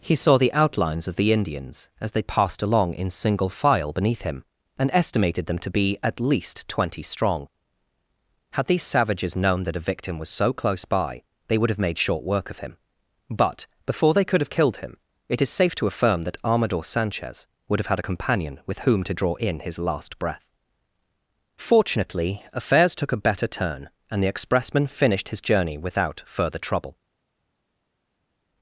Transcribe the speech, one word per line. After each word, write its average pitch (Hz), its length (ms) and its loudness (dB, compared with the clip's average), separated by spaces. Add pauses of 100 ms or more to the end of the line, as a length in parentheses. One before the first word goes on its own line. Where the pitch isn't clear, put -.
He 160 120 2
saw 139 240 6
the 123 120 4
outlines 87 560 0
of 90 80 -6
the 104 160 2
Indians 76 580 -2 (120)
as 110 120 -6
they 110 100 0
passed - 400 0
along 101 320 2
in 92 160 -2
single 98 380 2
file 92 440 0
beneath 110 300 0
him 71 200 -6 (360)
and 135 140 0
estimated 98 520 2
them 87 140 -2
to - 100 -6
be 98 320 0
at - 180 -4
least 120 480 -2
twenty 85 360 -4
strong. 80 440 0 (1040)
Had 135 120 -2
these 180 160 2
savages 107 540 0
known 92 280 2
that 85 120 -4
a 82 140 -2
victim 90 280 -6
was 80 120 -6
so 110 240 0
close 101 320 -2
by, 76 360 -2 (260)
they 113 100 2
would 110 120 2
have 101 160 0
made 85 140 -2
short 78 240 0
work 95 260 -2
of - 100 -12
him; - 180 -12 (520)
but, 104 380 0 (180)
before 156 280 4
they 196 100 4
could 185 180 2
have - 160 -2
killed 143 200 4
him, - 200 -10 (300)
it 123 140 -2
is 135 80 2
safe 180 260 2
to - 120 -2
affirm 95 360 2
that 87 220 -6
Armador 113 400 0
Sanchez - 640 -4 (180)
would 104 140 0
have 104 120 0
had 95 60 2
a - 120 -6
companion 87 580 -2
with - 140 -6
whom 107 220 4
to 90 120 -4
draw 87 220 0
in 87 240 -4
his 85 180 -6
last 82 400 -4
breath. 82 240 -6 (1120)
Fortunately 98 960 2
affairs 160 420 2
took - 180 -4
a 110 100 -4
better 110 240 0
turn 73 420 -6 (220)
and 101 120 0
the 95 60 2
expressman 127 580 0
finished 113 420 0
his - 120 -4
journey 85 380 0
without 87 480 -4
further 80 320 -4
trouble. 80 380 -6 (1600)